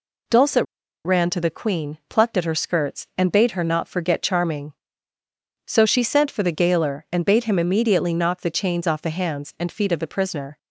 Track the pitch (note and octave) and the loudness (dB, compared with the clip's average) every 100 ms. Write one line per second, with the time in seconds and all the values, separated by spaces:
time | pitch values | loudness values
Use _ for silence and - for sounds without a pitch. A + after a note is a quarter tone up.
0 | _ _ _ A#3 C#4+ F3+ D3 _ _ _ | _ _ _ 4 4 2 -2 _ _ _
1 | F3 F#3 F3 E3+ E3 - A3 F3 D3 D#3 | 0 2 2 0 -4 -2 -4 -4 -4 -10
2 | _ - A#3 F#3+ D#3+ D#3+ - E3+ D3 - | _ 0 2 0 -2 -4 -2 -2 -2 -6
3 | - - F#3 G3+ A#3 F#3 E3 E3 - F3+ | -12 -2 2 4 2 0 -2 -2 -2 -4
4 | E3 D#3+ - F3+ E3+ D3+ C#3+ - _ _ | -2 -2 0 -2 -2 -4 -8 -16 _ _
5 | _ _ _ _ _ _ - - A3 B3 | _ _ _ _ _ _ -2 2 2 2
6 | A#3+ C#4+ D4 - F3+ D#3 F3 F3 D3+ C#3 | 2 2 0 0 -2 0 2 2 0 -4
7 | _ F3 E3+ G#3+ A3 F#3+ F3 G3 A3+ F#3 | _ -2 2 2 2 0 2 0 2 2
8 | F3 E3+ E3+ F3+ E3+ - F#3+ F3 E3+ D#3 | 2 0 0 -2 -4 -2 -2 -2 -2 -2
9 | E3 D#3+ F3+ C#3+ D3 _ E3+ - G3+ E3 | -4 -2 -4 -4 -8 _ -8 -2 -2 0
10 | D#3 - F#3+ D3+ C#3 C#3+ _ | -2 -4 -4 -4 -8 -14 _